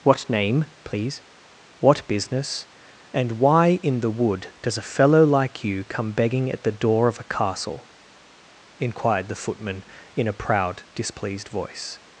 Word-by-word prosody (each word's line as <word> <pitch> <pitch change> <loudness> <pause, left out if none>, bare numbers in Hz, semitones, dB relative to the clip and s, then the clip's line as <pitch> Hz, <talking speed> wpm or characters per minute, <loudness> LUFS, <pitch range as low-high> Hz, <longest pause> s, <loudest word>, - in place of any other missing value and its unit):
"What 135 -2 +4
name, 115 +7 +2 0.2
please, 115 +8 -5 0.6
what - - +5
business, 130 +7 -3 0.5
and 125 -3 0
why 165 +9 +6
in 135 -6 +1
the 115 -1 0
wood 110 -4 -1
does 120 -2 -1
a 110 - -8
fellow 150 +4 +7
like 140 -2 +2
you 95 -3 -3
come 110 +1 -5
begging 130 +4 +1
at - - -6
the 110 - +1
door 110 +2 +3
of 115 - -1
a - - -11
castle?" - - -4 0.9
inquired - - -1
the - - -7
footman 95 -2 -7 0.3
in 125 -4 0
a 105 - -1
proud 100 -4 -1
displeased 100 0 -6
voice. - - -7
115 Hz, 150 wpm, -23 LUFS, 105-135 Hz, 0.9 s, fellow